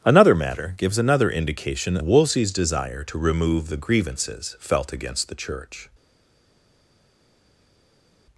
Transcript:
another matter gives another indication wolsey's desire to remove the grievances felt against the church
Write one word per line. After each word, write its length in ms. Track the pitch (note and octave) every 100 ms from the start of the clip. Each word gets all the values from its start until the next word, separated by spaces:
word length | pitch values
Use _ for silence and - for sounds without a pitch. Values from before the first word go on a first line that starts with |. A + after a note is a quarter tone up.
another 300 | - D#3+ G3+
matter 400 | F2 C#2 C2+ D#2+ F#2
gives 200 | F#2+ G#2+
another 320 | A#2+ C#3 G#2
indication 680 | D#2+ D#2 D2+ C#2+ C#2 - F2+
wolsey's 520 | D#2 C3 D#3+ C3 G#2+
desire 520 | F#2+ E2+ D2+ C2 C2
to 160 | - D#2+
remove 480 | D#2+ D#2+ E2 E2 D#2
the 80 |
grievances 800 | D2+ - A#2 E2+ C2+ - - - -
felt 320 | - C#2+ B1+
against 340 | B1+ B1 B1+ -
the 80 |
church 540 | - - C2+ - - - _ _ _ _ _ _ _ _ _ _ _ _ _ _ _ _ _ _ _ _ _ _ _ _